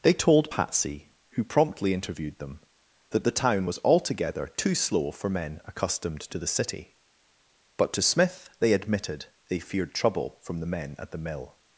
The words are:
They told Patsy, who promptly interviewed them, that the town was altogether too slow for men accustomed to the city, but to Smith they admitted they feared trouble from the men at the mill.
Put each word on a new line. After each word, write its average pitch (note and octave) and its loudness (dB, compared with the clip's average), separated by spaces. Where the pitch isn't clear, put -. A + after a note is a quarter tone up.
They F3 6
told D#3 6
Patsy, - -4
who A#2 -2
promptly G#2 2
interviewed D#2+ -4
them, C#2+ -10
that A2+ 0
the - 4
town G#2 0
was F2 -4
altogether F2 2
too - -2
slow D2+ 0
for - -6
men E2 -4
accustomed - -2
to - -8
the E2+ -4
city, - -4
but - 2
to G2+ -2
Smith - 0
they A2+ 6
admitted G2 -2
they F2+ -2
feared F#2 -4
trouble F2 0
from E2+ -6
the D#2+ -4
men D#2+ -6
at - -12
the E2 -10
mill. D#2 -8